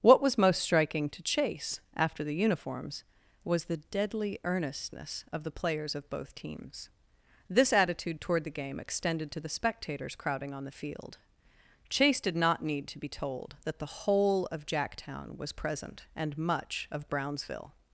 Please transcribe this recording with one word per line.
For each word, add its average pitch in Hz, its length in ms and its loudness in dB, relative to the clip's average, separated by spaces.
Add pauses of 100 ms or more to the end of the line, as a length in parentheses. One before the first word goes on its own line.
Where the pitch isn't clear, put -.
What 247 200 12
was 277 140 4
most 190 280 6
striking 156 460 4
to - 120 -12
Chase, - 580 -2 (160)
after - 280 0
the 147 100 -2
uniforms, 147 680 -2 (420)
was 170 200 0
the 170 120 -2
deadly 208 640 -4
earnestness 165 880 -4
of 156 120 -4
the 156 80 -4
players 151 420 -2
of 143 160 -6
both 143 240 -6
teams. - 560 -12 (580)
This 233 240 6
attitude 175 480 2
toward 165 240 0
the 156 60 -8
game 139 300 -8
extended 160 520 -4
to - 80 -8
the 156 100 -8
spectators - 680 -4
crowding 139 400 -4
on 139 100 -8
the 135 60 -8
field. - 480 -10 (680)
Chase 277 320 4
did 175 160 -2
not 165 280 4
need 147 240 -2
to - 120 -12
be 143 100 -8
told - 540 -8
that - 140 -4
the - 320 -6
whole 202 420 4
of 151 140 -8
Jacktown 143 720 -6
was 143 140 -8
present - 640 -8
and 151 220 -4
much 165 520 -2
of 147 200 -8
Brownsville. 143 640 -6 (200)